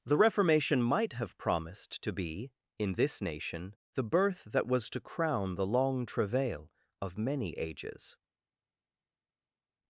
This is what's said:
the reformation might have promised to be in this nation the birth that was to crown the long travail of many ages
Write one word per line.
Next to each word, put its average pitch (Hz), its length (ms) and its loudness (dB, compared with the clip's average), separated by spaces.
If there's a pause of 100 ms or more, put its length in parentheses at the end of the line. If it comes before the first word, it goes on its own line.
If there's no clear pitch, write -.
the 139 140 2
reformation 165 640 6
might 156 320 2
have 117 240 -6
promised 85 640 -2
to 107 100 -2
be 90 380 -4 (300)
in 98 140 0
this 120 280 0
nation 87 540 -6 (180)
the 131 100 -2
birth 180 420 0
that 110 200 0
was 123 240 0
to 123 100 -6
crown 113 540 -2
the 95 140 0
long 127 400 0
travail 107 640 -2 (280)
of 95 200 -4
many 120 340 -2
ages - 640 -6 (1700)